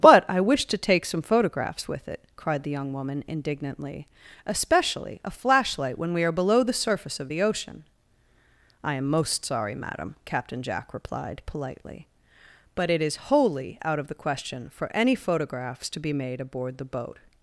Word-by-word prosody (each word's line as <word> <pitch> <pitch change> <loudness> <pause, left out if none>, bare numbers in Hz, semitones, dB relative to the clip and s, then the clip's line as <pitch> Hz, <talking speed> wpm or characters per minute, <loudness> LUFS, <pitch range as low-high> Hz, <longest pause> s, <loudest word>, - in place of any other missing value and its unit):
"But 315 +1 +13
I 185 -1 +2
wish 260 +8 +5
to 215 - -1
take 185 -2 +4
some 165 - -2
photographs 225 +9 +1
with - - -7
it," - - -9
cried 150 -4 -2
the 150 - -5
young 140 -1 -4
woman, 135 +1 -5
indignantly. 145 -2 -6 0.4
"Especially, 335 +11 +2
a - - -6
flashlight 240 - +3
when 170 0 -2
we 170 -1 +1
are 165 - +4
below 200 +8 +5
the 255 0 0
surface 215 - 0
of 140 -1 -8
the 155 +7 -1
ocean." 215 -6 -1 1.0
"I 150 -2 -1
am 135 +1 -2
most 160 -1 +2
sorry, - - -2
madam," - - -8
Captain - - -4
Jack - - -5
replied, - - -8
politely, - - -10 0.7
"but 180 -1 +1
it 165 -1 +3
is 150 -1 -2
wholly 240 - +3
out 155 -1 0
of 145 - -5
the 155 - -8
question 135 -5 -5
for - - -6
any 240 +4 +5
photographs 135 - -3
to - - -7
be 155 -1 -3
made 130 -2 -4
aboard 130 -1 -6
the 135 - -8
boat." 130 -2 -8
155 Hz, 180 wpm, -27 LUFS, 140-200 Hz, 1.0 s, But